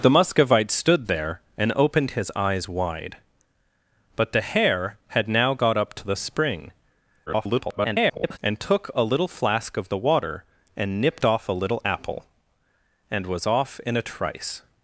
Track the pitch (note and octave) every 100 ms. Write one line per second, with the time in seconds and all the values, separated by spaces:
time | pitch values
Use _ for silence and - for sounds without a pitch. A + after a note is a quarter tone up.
0 | B2+ D3+ F#3 - C3 A#2 G#2+ - - E3+
1 | A2+ E2 D#2 E2 _ - G#2+ - D3 D#3
2 | C3+ - G2 - G2 F#2+ F2 F2+ F2+ D#2+
3 | F2 - _ _ _ _ _ _ _ _
4 | _ - A2+ A2+ - G#3+ G#3 F#2 F#2+ -
5 | _ - G#2 A2+ B2 C3 A#2 A2 G#2 -
6 | G2+ G2 - - D3+ F2 D#2+ _ _ _
7 | _ _ - G#2+ G#2 A#2 - - G#2 G#2+
8 | G#3+ - - - G#2+ G#2 - G3 - -
9 | A2 B2+ F3+ - A2 A2 - - F#2+ G2
10 | B2 D#3 D#2+ D2 _ _ _ - G2 G2
11 | C3+ - A#2+ A2+ - F#2 F#2+ A#2 G2+ F2+
12 | - - - _ _ _ _ _ _ _
13 | _ G#2+ F2+ F2+ G#2+ A#2+ C#3 - - A#2+
14 | - - E2+ - - - _ _